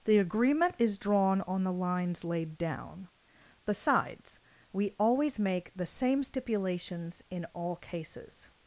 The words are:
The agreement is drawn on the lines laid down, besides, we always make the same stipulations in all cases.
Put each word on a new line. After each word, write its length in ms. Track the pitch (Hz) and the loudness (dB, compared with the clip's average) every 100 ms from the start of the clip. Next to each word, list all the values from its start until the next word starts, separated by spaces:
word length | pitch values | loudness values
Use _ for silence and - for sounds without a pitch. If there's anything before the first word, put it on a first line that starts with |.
The 120 | - 214 | 6 6
agreement 580 | 180 214 254 294 349 - | 6 2 4 4 2 2
is 180 | 233 196 | 0 0
drawn 440 | 202 202 190 190 | 2 4 4 2
on 220 | - 190 | 0 -2
the 80 | 185 | 0
lines 520 | 180 180 180 180 170 | 0 0 0 -2 -4
laid 340 | 165 170 165 160 | -2 -2 -4 -4
down, 500 | 165 131 - 165 185 _ _ _ - _ | -4 -4 -8 -12 -16 _ _ _ -20 _
besides, 720 | - 202 - 226 - - - - _ _ _ | -4 0 2 2 0 -10 -16 -18 _ _ _
we 220 | 190 202 - | -2 -2 2
always 400 | 220 254 302 226 | 2 4 0 0
make 340 | 196 180 - 185 | 0 0 -4 -6
the 100 | 180 | -6
same 380 | - 254 269 | 0 0 2
stipulations 1000 | 269 262 247 214 190 180 - 170 170 - - | 0 -6 -2 0 0 -2 -4 -6 -8 -10 -8
in 140 | 180 170 | -8 -6
all 240 | 175 175 170 | -6 -4 -6
cases. 720 | - 170 160 - - - - _ | -6 -6 -6 -12 -14 -18 -20 _